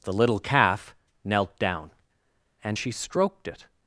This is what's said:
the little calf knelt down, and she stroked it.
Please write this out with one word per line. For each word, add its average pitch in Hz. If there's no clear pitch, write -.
the 95
little 110
calf -
knelt 101
down, 85
and 107
she 120
stroked -
it. -